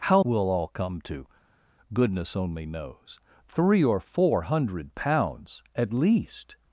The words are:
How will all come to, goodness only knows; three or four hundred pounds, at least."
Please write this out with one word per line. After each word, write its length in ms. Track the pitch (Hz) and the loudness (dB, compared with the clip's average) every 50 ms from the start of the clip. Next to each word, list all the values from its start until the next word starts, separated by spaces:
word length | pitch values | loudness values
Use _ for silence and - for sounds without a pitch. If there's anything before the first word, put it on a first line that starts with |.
| - | 2
How 180 | - 190 196 190 | 4 4 4 4
will 240 | 123 117 107 98 95 | 4 2 2 2 2
all 200 | 92 90 82 - | 0 0 -2 -4
come 340 | _ - 92 92 92 82 | _ -6 -4 -4 -4 -8
to, 240 | _ - 78 69 65 _ _ _ _ _ _ _ _ _ _ _ _ _ | _ -10 -10 -10 -12 _ _ _ _ _ _ _ _ _ _ _ _ _
goodness 460 | 107 110 123 107 95 92 82 - - | 0 2 2 2 2 -4 -4 -4 -4
only 280 | 101 92 90 82 80 80 | -4 -4 -4 -4 -6 -8
knows; 540 | 78 82 80 76 65 - _ _ - - - _ _ _ _ _ _ | -8 -8 -8 -10 -12 -14 _ _ -20 -20 -20 _ _ _ _ _ _
three 340 | - - 170 190 214 196 151 | -2 0 2 4 4 4 4
or 160 | 123 107 92 | 4 2 0
four 440 | - - - - 185 165 117 90 90 | -2 -4 0 2 2 2 2 0 0
hundred 520 | 85 151 160 143 104 92 85 73 71 _ | 0 0 0 0 -2 -4 -6 -10 -10 _
pounds, 680 | - - 139 156 151 110 78 65 - - - - - _ _ _ | -6 -2 0 2 2 0 0 -4 -10 -16 -18 -20 -20 _ _ _
at 160 | - 120 101 | -4 -2 -2
least." 640 | 113 123 147 202 233 190 - - - - - - - _ _ _ | 0 0 2 4 2 2 0 -4 -12 -20 -20 -20 -20 _ _ _